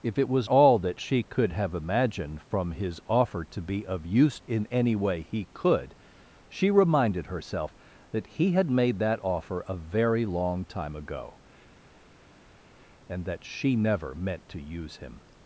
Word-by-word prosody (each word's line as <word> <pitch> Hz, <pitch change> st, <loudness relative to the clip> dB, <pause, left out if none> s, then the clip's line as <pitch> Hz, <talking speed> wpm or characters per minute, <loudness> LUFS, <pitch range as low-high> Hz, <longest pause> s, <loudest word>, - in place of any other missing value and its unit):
If 115 Hz, -4 st, -4 dB
it 135 Hz, -, +3 dB
was 130 Hz, -3 st, 0 dB
all 130 Hz, -3 st, +8 dB
that 90 Hz, -1 st, -3 dB
she 125 Hz, -4 st, 0 dB
could 110 Hz, -7 st, 0 dB
have 95 Hz, -1 st, -3 dB
imagined 90 Hz, -, -1 dB
from 90 Hz, -1 st, -3 dB
his 90 Hz, -1 st, -6 dB
offer 115 Hz, -8 st, +1 dB
to 100 Hz, -, -10 dB
be 100 Hz, +4 st, -5 dB
of 90 Hz, -3 st, -5 dB
use 125 Hz, -, +4 dB
in 110 Hz, -3 st, -2 dB
any 120 Hz, -2 st, +2 dB
way 100 Hz, -5 st, -1 dB
he 100 Hz, +4 st, -7 dB
could, -, -, +1 dB, 0.6 s
she 195 Hz, +2 st, +1 dB
reminded 145 Hz, -, +4 dB
herself -, -, -6 dB, 0.3 s
that 110 Hz, -, -4 dB
he 175 Hz, +3 st, 0 dB
had 185 Hz, -5 st, +3 dB
made 125 Hz, -1 st, +3 dB
that 110 Hz, +1 st, 0 dB
offer 90 Hz, -1 st, -3 dB
a 95 Hz, -, -5 dB
very 115 Hz, +7 st, +1 dB
long 90 Hz, -1 st, -2 dB
time 75 Hz, -2 st, -8 dB
ago, 75 Hz, -1 st, -11 dB, 1.7 s
and 90 Hz, 0 st, -7 dB
that -, -, -7 dB
she 135 Hz, -3 st, 0 dB
never 105 Hz, -11 st, 0 dB
meant 90 Hz, 0 st, -6 dB
to 90 Hz, -, -11 dB
use 80 Hz, +1 st, -11 dB
him. -, -, -16 dB
100 Hz, 165 wpm, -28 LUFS, 85-120 Hz, 1.7 s, all